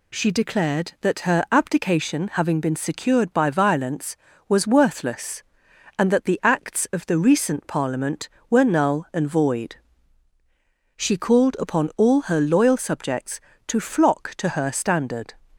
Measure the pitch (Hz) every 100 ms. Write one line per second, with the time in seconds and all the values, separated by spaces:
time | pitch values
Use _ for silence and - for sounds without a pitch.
0 | _ - 220 190 220 220 160 147 170 _
1 | 196 - 180 170 - 262 - 302 - 165
2 | - 151 190 - 170 160 156 160 - 160
3 | - 254 196 170 151 143 202 156 127 147
4 | - - _ _ _ 196 208 269 262 -
5 | 127 117 - - _ _ _ _ - -
6 | 190 196 - 185 220 254 - - - 175
7 | - 165 208 294 - 147 - 156 131 131
8 | 139 160 - _ _ 240 262 165 143 147
9 | - 175 147 160 147 117 113 - _ _
10 | _ _ _ _ _ _ _ _ _ _
11 | - 196 - 240 262 - 196 170 151 -
12 | 220 277 - 165 147 165 240 254 - 156
13 | - 127 - - _ _ - 226 - -
14 | 311 - - - 180 156 139 - - 170
15 | 131 120 110 - _